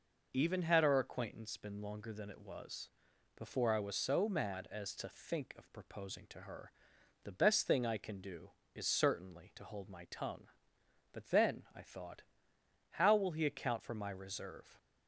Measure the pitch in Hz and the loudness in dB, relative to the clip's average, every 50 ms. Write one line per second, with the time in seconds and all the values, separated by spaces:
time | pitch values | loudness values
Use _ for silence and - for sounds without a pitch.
0 | _ _ _ _ _ _ - 131 143 170 180 185 170 160 170 165 156 147 139 135 | _ _ _ _ _ _ 0 2 2 2 2 0 4 6 6 8 8 8 6 4
1 | 127 - - - 120 104 98 110 110 - - - - 104 101 104 104 104 104 107 | 4 2 -2 -2 -2 -2 -4 -8 -8 -8 -10 -8 -6 -6 -6 -4 -4 -4 -4 -6
2 | 104 113 107 104 104 104 87 - 101 98 87 90 87 85 - - - - _ _ | -6 -6 -6 -6 -8 -8 -10 -10 -10 -8 -8 -8 -8 -8 -10 -10 -10 -14 _ _
3 | _ _ _ _ _ _ _ - 113 - - 131 123 113 110 107 101 101 101 - | _ _ _ _ _ _ _ -12 -10 -4 0 2 4 4 4 2 2 0 -2 -2
4 | - - 139 165 202 220 196 156 117 101 95 92 95 - 98 107 101 - - - | 0 2 2 2 2 2 0 0 0 0 -2 -6 -8 -8 -8 -6 -6 -6 -6 -6
5 | - 95 - - - - 170 160 123 _ - - - _ - 110 101 _ - 104 | -8 -10 -10 -14 -6 -2 -2 -2 -2 _ -12 -18 -18 _ -14 -14 -14 _ -8 -8
6 | 98 98 - 95 98 _ - 92 95 98 92 - - - _ _ - - _ _ | -6 -6 -8 -10 -12 _ -14 -12 -10 -10 -10 -10 -10 -14 _ _ -20 -20 _ _
7 | - _ _ _ _ 101 92 - 156 208 214 - - - 156 131 120 117 113 104 | -20 _ _ _ _ -12 0 6 6 6 6 4 4 4 4 4 4 2 0 -2
8 | - - 104 98 92 98 90 80 87 - _ _ _ _ _ 110 - - - - | -2 -6 -8 -6 -6 -8 -8 -8 -10 -14 _ _ _ _ _ -6 -2 0 2 4
9 | - 143 131 85 90 92 87 82 85 95 _ - 101 - 110 101 98 107 95 87 | 4 4 4 2 -6 -12 -12 -14 -16 -16 _ -14 -12 -8 -8 -8 -8 -8 -10 -12
10 | 87 - - - 143 120 87 87 - - _ _ _ _ _ _ _ _ _ _ | -10 -12 -6 -4 -4 -4 -4 -8 -12 -20 _ _ _ _ _ _ _ _ _ _
11 | _ _ - 113 - - - 202 226 170 117 - 110 - - 101 95 - - 95 | _ _ -12 -12 -4 4 6 6 6 6 2 -4 -12 -14 -16 -16 -16 -12 -10 -10
12 | 90 87 87 - - _ _ _ _ _ _ _ _ _ _ _ _ _ - - | -8 -8 -10 -12 -16 _ _ _ _ _ _ _ _ _ _ _ _ _ 0 4
13 | 165 202 214 208 196 185 156 160 160 143 - - - 135 120 - - - 120 107 | 6 6 8 6 4 0 0 2 0 0 0 0 0 0 0 0 -2 -6 -4 -4
14 | 101 101 98 92 98 98 95 - 98 95 80 - - - - - _ _ _ _ | -2 -4 -4 -6 -8 -8 -8 -6 -8 -8 -10 -12 -14 -18 -20 -20 _ _ _ _
15 | _ | _